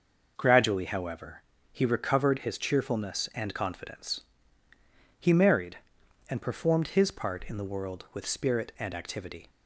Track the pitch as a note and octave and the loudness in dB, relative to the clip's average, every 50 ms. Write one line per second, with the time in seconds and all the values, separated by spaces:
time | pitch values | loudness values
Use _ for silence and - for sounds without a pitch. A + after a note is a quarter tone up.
0 | _ _ _ _ _ _ _ - - B2+ B2 B2+ A2 G#2+ G2+ F#2 F2+ - G#2+ F#2+ | _ _ _ _ _ _ _ 0 6 8 8 8 8 6 0 -2 -2 -4 -4 -4
1 | F2+ E2+ E2+ - - D#2 - - _ _ _ _ _ _ _ - C3+ A#2 A#2+ - | -4 -6 -8 -10 -12 -16 -18 -20 _ _ _ _ _ _ _ -2 0 0 0 -2
2 | - - C#3 C3+ C#3 C#3 C3+ C3 - A#2 - - - - D3 C#3 A#2 - B2 G#2+ | 0 0 0 2 2 2 0 0 -2 -6 -6 -6 -4 0 0 0 0 0 -2 -2
3 | G#2 F#2+ F2+ - - - - A#2+ A2 G2+ - - G#2 F#2 F2 - - - - - | -2 -4 -6 -6 -8 -6 -6 -8 -6 -6 -4 -4 -4 -4 -4 -8 -12 -14 -14 -14
4 | - - - - - _ _ _ _ _ _ _ _ _ - _ _ _ _ _ | -8 -10 -10 -10 -10 _ _ _ _ _ _ _ _ _ -20 _ _ _ _ _
5 | _ _ _ _ - F3 E3+ E3+ F#3+ G3+ D#3 G2 F2+ F2 - - _ _ _ _ | _ _ _ _ 2 4 6 6 6 6 4 4 0 -6 -14 -16 _ _ _ _
6 | _ _ _ _ _ - C3+ A#2+ - B2+ A2+ - - D#3+ D#3+ E3 D#3 - - G3 | _ _ _ _ _ -6 -6 -4 -4 -6 -8 0 2 2 2 2 2 2 4 2
7 | G3 F#3+ - - - G2+ F2+ F#2 - - A2 G#2 G2+ F#2+ G2 G2 F#2+ F#2+ F#2 - | 2 2 0 -6 -6 -6 -4 -6 -8 -8 -6 -6 -6 -6 -6 -6 -6 -6 -8 -10
8 | - _ - G2 - - - - - C3+ B2 A#2 A2 - - - A#2 F#2+ F2 E2+ | -14 _ -12 -8 -6 -6 -6 -2 0 0 2 0 -2 -4 -8 -8 -8 -6 -6 -8
9 | - - - A2 F#2 F2 F2 E2 - - _ _ _ | -10 -8 -10 -10 -8 -8 -12 -14 -16 -20 _ _ _